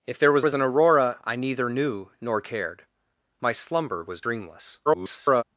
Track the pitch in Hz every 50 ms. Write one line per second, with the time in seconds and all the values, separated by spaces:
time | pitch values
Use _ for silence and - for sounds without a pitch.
0 | _ - 123 - 151 147 143 143 131 151 139 139 135 131 127 147 160 170 160 143
1 | 127 123 120 - - 110 117 123 127 135 131 123 123 120 120 131 147 143 110 98
2 | 95 - _ _ 113 120 110 104 - - 117 107 92 82 87 - _ _ _ _
3 | _ _ _ _ _ _ _ _ 127 120 113 - - - 165 165 160 120 95 85
4 | 82 92 90 82 - 117 117 113 98 82 80 - - - - _ _ 147 156 -
5 | - - - - - 147 135 120 117 _ _